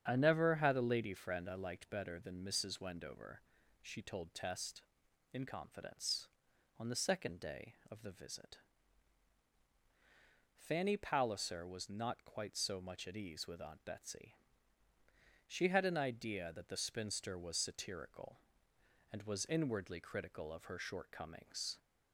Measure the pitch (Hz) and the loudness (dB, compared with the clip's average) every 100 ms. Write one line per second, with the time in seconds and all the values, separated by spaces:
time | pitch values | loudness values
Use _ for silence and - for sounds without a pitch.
0 | - 127 151 160 165 156 151 131 120 120 | 4 8 8 10 6 8 6 6 6 4
1 | 104 92 - 90 90 95 95 90 - 107 | 2 -4 -2 -2 -2 -4 -4 -4 -4 -4
2 | 95 87 95 90 98 - 98 92 95 87 | -2 -6 -6 -6 -2 -2 -2 -4 -4 -4
3 | 78 58 52 - _ _ _ _ - - | -8 -8 -10 -12 _ _ _ _ -10 -10
4 | - 98 85 - 92 92 - - _ _ | -6 -6 -4 -4 -4 -2 -6 -10 _ _
5 | _ _ _ 131 131 95 - - - - | _ _ _ -6 -4 -6 -8 -8 -10 -4
6 | - - - _ _ _ _ - 117 120 | -2 -2 -4 _ _ _ _ -6 -2 0
7 | - 185 - 87 82 69 - - - 107 | 2 2 0 -4 -6 -6 -10 -16 -16 -10
8 | 107 87 65 - - - _ _ _ _ | -10 -10 -10 -10 -10 -20 _ _ _ _
9 | _ _ _ _ _ _ _ _ _ _ | _ _ _ _ _ _ _ _ _ _
10 | - - - _ _ _ - 156 190 208 | -20 -20 -20 _ _ _ 0 2 4 2
11 | - 143 120 98 - 87 90 92 - 101 | 4 6 6 2 -2 -4 -4 -6 -6 -2
12 | 117 - - - 107 - - 95 92 90 | -2 -4 -8 -6 -4 -2 -2 -2 -4 -6
13 | - 104 95 78 - 85 78 78 - 82 | -6 -6 -6 -6 -8 -6 -8 -8 -8 -8
14 | - - - - _ _ _ _ _ _ | -8 -12 -14 -20 _ _ _ _ _ _
15 | - _ - - _ - 180 190 185 165 | -20 _ -20 -20 _ 4 6 6 6 4
16 | 135 117 113 101 85 80 85 95 - - | 2 0 -2 -2 -2 -6 -6 -2 -2 -2
17 | 107 - - 90 87 82 - - - 87 | -2 -2 -4 -4 -2 0 -2 -4 -6 -6
18 | 64 - - - _ _ _ _ _ _ | -6 -10 -12 -14 _ _ _ _ _ _
19 | _ 107 101 101 - 165 147 107 90 87 | _ -6 -2 0 2 4 4 2 0 -8
20 | - 104 92 - 78 82 - 90 - 92 | -2 -4 -4 -6 -6 -6 -6 -6 -4 -4
21 | - - 78 - - - - - _ _ | -6 -10 -8 -10 -12 -6 -4 -6 _ _
22 | _ | _